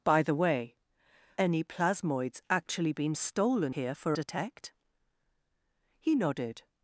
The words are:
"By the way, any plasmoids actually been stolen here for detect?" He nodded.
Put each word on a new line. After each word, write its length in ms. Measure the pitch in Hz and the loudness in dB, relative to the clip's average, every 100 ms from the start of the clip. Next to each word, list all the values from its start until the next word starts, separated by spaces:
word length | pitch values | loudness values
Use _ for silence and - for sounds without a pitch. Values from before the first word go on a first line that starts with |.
"By 200 | - 156 | 4 4
the 100 | 160 | 4
way, 440 | 147 180 135 120 _ _ _ _ _ _ - | 2 2 0 -2 _ _ _ _ _ _ 0
any 260 | 185 160 | 2 2
plasmoids 800 | 160 - 175 196 170 135 127 - _ | -2 0 0 2 -2 -2 -4 -8 _
actually 440 | - - - 160 | -2 -2 -2 -2
been 220 | 151 151 | 0 -2
stolen 600 | 156 - - 220 254 147 | -2 -4 0 2 2 0
here 240 | 135 127 | -2 -6
for 220 | 139 165 | -4 -2
detect?" 600 | 156 147 - 202 - - _ _ _ _ _ _ _ _ _ _ _ _ _ | -2 -2 -6 -8 -10 -20 _ _ _ _ _ _ _ _ _ _ _ _ _
He 160 | - | 0
nodded. 480 | 294 165 139 117 113 _ _ | 2 2 0 -6 -8 _ _